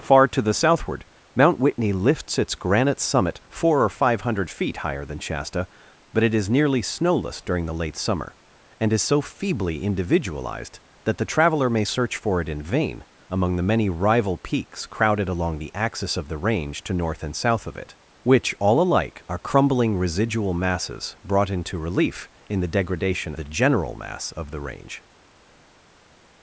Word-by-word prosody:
Far 135 0 +8
to - - 0
the 105 0 +1
southward 165 -1 +2 0.3
Mount - - +6
Whitney 110 -4 +2
lifts 95 - +1
its - - 0
granite 125 +9 +2
summit - - +1
four 165 -3 +3
or - - +3
five 120 -5 +2
hundred 105 -7 -2
feet - - -4
higher 70 +1 -5
than - - -10
Shasta, - - -4 0.4
but 110 - +2
it 115 -1 +4
is 105 -3 +1
nearly 135 0 +3
snowless 170 +3 0
during 90 -4 -3
the 80 +1 -5
late 80 -2 -5
summer, - - -3 0.4
and 110 -1 +1
is 110 -3 +3
so 145 0 +3
feebly 100 - -4
individualized 95 -3 -2 0.2
that - - -1
the - - -2
traveler 155 -5 +4
may 115 -2 +2
search 120 +3 -1
for 95 -5 0
it 80 - -7
in 75 -1 -6
vain - - -2 0.2
among 90 -1 0
the 90 - -1
many 110 +2 +2
rival 100 +1 +2
peaks - - -5
crowded 105 -3 +1
along 85 -3 -3
the 75 -2 -10
axis - - -2
of - - -6
the 80 - -5
range 85 -6 -2
to 100 - -4
north 85 -3 -3
and 75 0 -7
south 115 -3 +1
of - - -10
it, - - -13 0.3
which 125 0 +4
all 105 +10 +5
alike 180 -1 +1
are - - -4
crumbling 130 -7 +3
residual 100 +2 -1
masses 90 0 -3
brought 100 +1 +1
into 90 -1 -4
relief 85 +2 -1 0.2
in 100 -2 -1
the 90 - -1
degradation 90 -2 -1
the 80 - -8
general 75 +2 +1
mass - - -7
of 80 -3 -10
the 75 -2 -8
range. 70 - -11
100 Hz, 175 wpm, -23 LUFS, 85-120 Hz, 0.4 s, Far